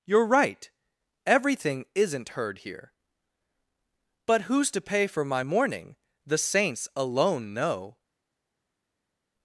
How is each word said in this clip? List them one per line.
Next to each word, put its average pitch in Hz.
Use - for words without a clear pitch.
You're 214
right. 220
Everything 233
isn't 151
heard 104
here. -
But 226
who's 269
to 190
pay 202
for 151
my 131
mourning 143
the 147
saints 185
alone 131
know! 110